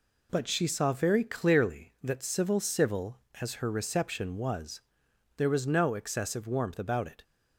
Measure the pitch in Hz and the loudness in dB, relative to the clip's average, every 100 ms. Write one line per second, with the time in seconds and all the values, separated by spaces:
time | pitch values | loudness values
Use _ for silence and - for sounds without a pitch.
0 | _ _ _ 170 120 - 170 - 143 131 | _ _ _ -4 -2 -2 0 2 0 4
1 | 165 214 226 - 170 160 107 - - _ | 4 4 0 0 6 6 6 -2 -18 _
2 | 127 127 - - 185 202 - - 135 101 | -6 -6 -4 -2 0 0 0 2 2 2
3 | 92 123 _ - 120 - 120 107 - 175 | -4 -10 _ -10 -8 -4 -2 -2 0 -2
4 | 165 - 92 92 127 95 78 - _ _ | -2 -4 -6 -4 -4 -4 -8 -16 _ _
5 | _ _ _ - 143 143 131 160 165 107 | _ _ _ -2 0 2 2 2 2 0
6 | - - 101 123 110 131 110 87 101 123 | -4 -4 -4 -6 -4 -2 -2 -4 -2 0
7 | 85 - _ _ _ | -2 -10 _ _ _